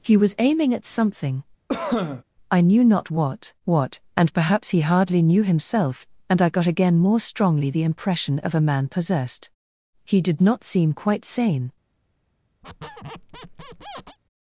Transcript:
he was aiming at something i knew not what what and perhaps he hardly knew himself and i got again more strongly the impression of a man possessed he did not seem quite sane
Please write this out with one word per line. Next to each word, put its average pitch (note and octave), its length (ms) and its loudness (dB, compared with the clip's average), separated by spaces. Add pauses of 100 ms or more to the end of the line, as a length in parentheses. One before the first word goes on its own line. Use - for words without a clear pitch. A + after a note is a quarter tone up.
he G#3+ 140 4
was G3+ 220 2
aiming C#4 340 2
at G#3+ 100 -6
something D3 600 -4 (1080)
i F3+ 100 4
knew G#3 240 6
not G#3+ 260 2
what D#3 440 -4 (120)
what D3+ 360 -2 (160)
and E3+ 180 2
perhaps E3+ 360 0
he F3 100 2
hardly F3+ 420 2
knew F3 220 2
himself E3+ 640 -2 (200)
and F#3 140 2
i E3+ 80 4
got E3+ 160 0
again F3 320 2
more G3+ 220 2
strongly D3+ 500 0
the D#3+ 140 -2
impression D#3+ 560 -2
of E3+ 160 -4
a D#3 100 2
man C#3 220 0
possessed E3 640 -4 (520)
he G3 160 2
did D#3+ 200 0
not G3+ 240 2
seem D#3+ 280 0
quite - 320 -4
sane C#3+ 460 -2 (2750)